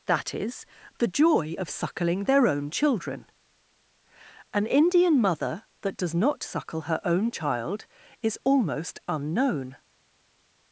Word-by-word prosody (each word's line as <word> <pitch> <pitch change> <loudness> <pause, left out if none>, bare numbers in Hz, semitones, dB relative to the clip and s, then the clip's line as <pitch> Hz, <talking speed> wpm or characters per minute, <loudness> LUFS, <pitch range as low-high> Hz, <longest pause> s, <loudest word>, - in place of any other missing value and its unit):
That - - 0
is, 235 +4 -5 0.3
the 235 - +3
joy 185 - +3
of 185 -5 -5
suckling 175 +3 -2
their 270 0 +5
own 145 -4 -1
children. 255 - 0 1.3
An 205 0 +1
Indian 330 +3 +5
mother 195 +1 -1 0.2
that 195 -2 -4
does 175 -2 -3
not 235 +13 +1
suckle 160 -1 -5
her 160 +1 -2
own 185 +7 +2
child 150 - -3 0.4
is 220 -2 -1
almost 210 - +1
unknown. 150 - -1
190 Hz, 125 wpm, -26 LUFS, 160-255 Hz, 1.3 s, their